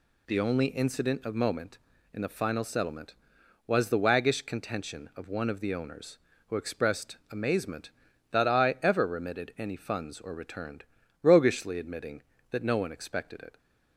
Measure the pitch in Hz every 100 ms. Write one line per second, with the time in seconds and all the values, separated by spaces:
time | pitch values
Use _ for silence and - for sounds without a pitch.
0 | _ _ - 101 107 127 135 - 131 -
1 | 127 135 113 110 120 82 87 - _ _
2 | _ 104 98 - 110 113 110 120 87 78
3 | 78 _ _ _ _ _ - 117 113 110
4 | 104 123 127 135 - 117 - 110 - 78
5 | 71 - 92 104 113 101 104 92 78 71
6 | - - _ _ _ 107 - - 113 101
7 | - - _ 107 117 185 120 78 - _
8 | _ _ _ 113 120 123 127 135 170 185
9 | 95 85 87 85 87 - 107 92 - 101
10 | 76 73 - - 80 98 78 71 - _
11 | _ _ 151 175 127 - 98 87 82 85
12 | 78 73 _ _ _ 123 117 113 90 78
13 | - 92 - - - _ _ _ _